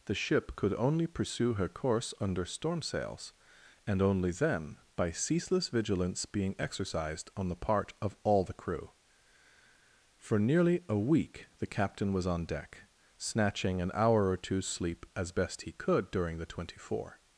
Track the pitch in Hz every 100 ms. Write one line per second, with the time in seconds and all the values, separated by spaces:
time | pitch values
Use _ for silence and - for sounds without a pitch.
0 | - 98 - 143 - - 101 - 123 160
1 | 165 - 104 - 120 107 87 - 135 113
2 | - - 98 90 87 - 156 170 - 78
3 | 55 - - _ - - - - - 95
4 | 95 98 90 87 160 98 73 - - -
5 | 90 - - 160 - 185 175 117 110 92
6 | 90 95 - 101 95 - - - 95 82
7 | 78 78 - - 92 85 - 104 - -
8 | 104 - 107 101 87 - - 80 - _
9 | _ _ _ _ - _ _ _ _ _
10 | _ _ - 107 110 165 170 175 - 107
11 | 110 156 - - - _ - - 98 -
12 | 101 95 90 85 82 76 - - - _
13 | _ _ - 113 101 - 101 92 90 -
14 | 113 113 95 92 - 95 - - 87 82
15 | - - 90 - 90 - - - - 160
16 | 95 101 85 82 82 - 85 - - 107
17 | - - _